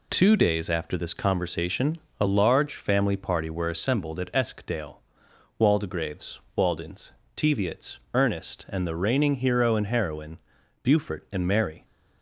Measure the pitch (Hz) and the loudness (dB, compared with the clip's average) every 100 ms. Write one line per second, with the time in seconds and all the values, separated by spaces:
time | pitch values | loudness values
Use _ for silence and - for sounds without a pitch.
0 | _ - 196 220 92 82 82 82 - 87 | _ 4 6 6 4 2 0 -2 -2 -4
1 | 85 - 101 95 85 - 87 - 139 165 | -4 -2 0 0 -2 -2 -2 0 -2 -2
2 | _ _ 101 101 107 131 147 - - 101 | _ _ 2 4 4 4 0 -6 0 2
3 | 98 101 - 87 80 80 85 85 - 120 | 2 -2 0 -2 -2 -4 -2 -2 -2 -2
4 | 80 80 92 135 127 - - 80 73 - | -4 -6 -2 -2 -2 -8 -6 -6 -6 -14
5 | _ _ _ _ _ _ 107 104 98 87 | _ _ _ _ _ _ 2 4 0 -4
6 | 78 76 - - _ - 92 82 80 - | -6 -8 -14 -16 _ 0 0 0 -6 -12
7 | - _ _ - 151 127 87 - - - | -16 _ _ -2 0 0 -2 -6 -12 -14
8 | _ 123 135 85 - - - 95 87 82 | _ 0 0 0 -8 -10 -6 -2 -2 0
9 | 98 135 147 131 127 123 120 110 101 120 | 0 2 0 0 0 2 2 2 0 0
10 | 90 78 76 82 _ _ _ _ - 151 | -2 -4 -10 -14 _ _ _ _ 2 2
11 | - 78 _ 95 90 104 90 82 _ _ | 0 -8 _ -2 2 2 0 -6 _ _
12 | _ _ | _ _